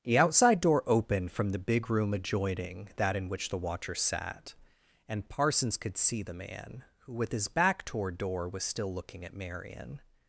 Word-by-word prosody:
The 120 0 +3
outside 175 - +8
door 165 -3 +4
opened 100 -5 +1
from 100 - -2
the 100 +1 -3
big 115 +4 -1
room 110 -2 +1
adjoining 95 -1 -4
that 95 -1 0
in 95 -2 -4
which 95 0 -5
the 95 - -3
watcher 85 -1 -6
sat, - - -2 0.5
and 105 -2 -6
Parsons 135 -6 +2
could 110 -3 -8
see 100 +3 +3
the 90 - -10
man, 100 +7 -12 0.2
who, 130 - -18
with 115 -1 -4
his 105 -5 -1
back 185 +3 +2
toward 95 -6 -5
door, 90 -2 -4
was 95 +1 -6
still 100 -5 -3
looking 90 0 -11
at 85 - -14
Marion. 90 -2 -11
100 Hz, 185 wpm, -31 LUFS, 95-115 Hz, 0.5 s, outside